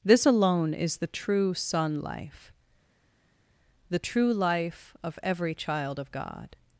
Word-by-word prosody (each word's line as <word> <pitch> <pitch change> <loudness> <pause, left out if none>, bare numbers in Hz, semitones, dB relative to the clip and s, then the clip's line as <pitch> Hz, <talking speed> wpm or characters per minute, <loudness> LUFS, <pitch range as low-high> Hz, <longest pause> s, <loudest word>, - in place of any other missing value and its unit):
This 230 +7 +8
alone 185 - +4
is 165 0 -1
the 170 - -4
true 195 +1 0
Son 160 -3 -1
life, - - -12 1.4
the 175 0 -1
true 240 0 +2
life 175 -4 -2
of 165 -2 -8
every 175 -3 -2
child 145 -3 -4
of 135 -1 -9
God. - - -11
170 Hz, 130 wpm, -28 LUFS, 160-195 Hz, 1.4 s, This